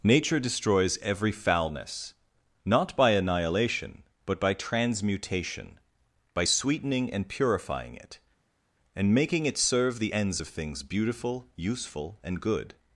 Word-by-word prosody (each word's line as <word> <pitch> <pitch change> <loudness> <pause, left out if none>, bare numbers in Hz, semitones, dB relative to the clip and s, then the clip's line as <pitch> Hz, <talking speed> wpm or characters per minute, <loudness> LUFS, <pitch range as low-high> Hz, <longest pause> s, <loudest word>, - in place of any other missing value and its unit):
Nature 150 +9 +5
destroys 110 -7 +2
every 105 +1 0
foulness, 85 -8 -2 0.5
not - - +3
by - - +7
annihilation, 90 +2 0 0.2
but - - -2
by 95 - +3
transmutation, 105 -4 -2 0.6
by - - +1
sweetening 135 -4 +2
and 100 -1 -3
purifying 65 -9 -2
it, - - -17 0.8
and 100 +2 +3
making 155 +5 +3
it 135 - 0
serve 125 -1 +3
the 105 -2 -2
ends 100 -5 0
of 80 - -5
things 75 -3 -8
beautiful, 120 - -3
useful 105 -1 -6
and 90 0 -6
good. - - -2
105 Hz, 125 wpm, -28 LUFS, 90-120 Hz, 0.8 s, by